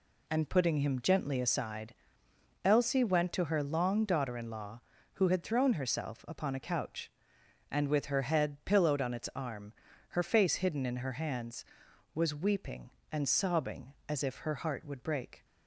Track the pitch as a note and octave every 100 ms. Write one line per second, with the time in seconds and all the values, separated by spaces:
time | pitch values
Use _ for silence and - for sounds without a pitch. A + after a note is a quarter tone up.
0 | _ _ _ D#3+ D#3 F#3 E3+ D3+ C#3+ C3
1 | - F#3 - C3 B2 - A2+ G#2+ A2 -
2 | _ _ _ _ _ _ F#3+ A3+ A#3 C4+
3 | A3+ F3+ F3+ - D3+ D#3 C#3+ D#3+ F#3 G#3
4 | A3 E3 C3 A#2+ A#2 A2 G#2 A#2 _ _
5 | _ - F#3 F3+ - A#3 C#4 F3 C3 -
6 | F#2+ A2+ - - D3 C3+ - E3+ A2 -
7 | - _ _ _ _ _ _ D3 C#3+ C#3+
8 | - C#3 B2+ D#3 D3+ C#3+ - G3+ E3 C#3+
9 | B2 A#2+ - C3+ C3 G#2+ G#2 - - -
10 | _ F3 E3+ A3 F#3+ - F#3 D3 C3 B2
11 | C3 A#2+ D#3+ B2 A#2 - - - - -
12 | _ D#3 E3 D3 F#3+ G3+ - B2 A#2 _
13 | _ D3+ C#3+ - F#3 F3 B2+ E2 C3+ -
14 | - D3 C3+ - D#3 C#3+ E3 C#3 - C3+
15 | - D3 - - _ _